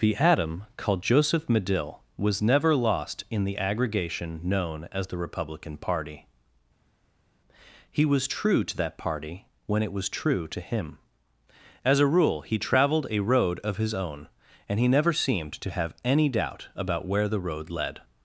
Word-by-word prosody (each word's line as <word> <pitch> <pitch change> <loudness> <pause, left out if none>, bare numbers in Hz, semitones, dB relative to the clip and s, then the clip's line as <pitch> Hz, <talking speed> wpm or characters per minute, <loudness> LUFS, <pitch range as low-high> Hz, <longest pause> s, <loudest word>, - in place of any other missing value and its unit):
The 110 -1 +4
atom 100 - +3
called 100 -5 -1
Joseph 150 - +3
Medill 95 -9 0
was 105 0 0
never 145 +8 +5
lost 120 -5 0
in 105 -3 -1
the 100 +1 -3
aggregation 95 -6 -2
known 85 -3 -2
as 95 -1 -3
the 90 - -6
Republican 80 -3 -6
party. 75 -3 -4 1.6
He 150 - +3
was 140 -2 +2
true 190 - +2
to - - -5
that - - -3
party 80 +4 -6 0.2
when 105 +1 +1
it 105 - -4
was 100 -1 -2
true 110 - -1
to - - -6
him. - - -5 0.9
As 135 +2 +5
a 145 0 +5
rule 175 -2 +4
he 110 - -2
traveled 140 +7 +3
a 105 - +1
road 100 -5 +2
of 105 -2 -3
his 110 0 -1
own 75 -6 -5 0.4
and 100 +2 0
he 125 - +4
never 150 +7 +5
seemed 100 - 0
to - - -6
have 80 -1 -3
any 145 +4 +4
doubt 120 -5 -3
about 90 -3 -3
where 105 +2 +1
the 105 -1 -1
road 80 -4 -6
led. - - -4
105 Hz, 170 wpm, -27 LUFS, 85-130 Hz, 1.6 s, never